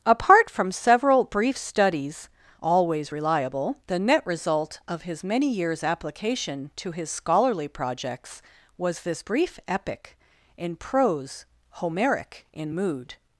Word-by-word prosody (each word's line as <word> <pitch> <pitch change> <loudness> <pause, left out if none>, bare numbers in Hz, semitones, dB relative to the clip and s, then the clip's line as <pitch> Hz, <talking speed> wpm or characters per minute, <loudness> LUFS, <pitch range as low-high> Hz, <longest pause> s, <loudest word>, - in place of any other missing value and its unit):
Apart 380 - +8
from 200 -4 -2
several 245 +4 +5
brief 225 +8 0
studies, 165 - -1 0.3
always 165 -3 +1
reliable, 150 - -2
the 180 -1 -2
net 280 - +3
result 160 -3 -2
of 170 -1 -7
his 170 -1 -9
many 255 +8 +1
years' 170 -7 -3
application 165 - -4
to 185 - -7
his 165 -2 -7
scholarly 170 - +1
projects 125 -3 -7 0.4
was 175 -1 -3
this 170 -2 -5
brief 310 - -2
epic - - -6 0.4
in 170 -1 -7
prose, 165 - -1 0.2
Homeric 190 +11 -2
in 155 0 -8
mood. 165 -9 -5
175 Hz, 125 wpm, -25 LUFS, 155-225 Hz, 0.4 s, Apart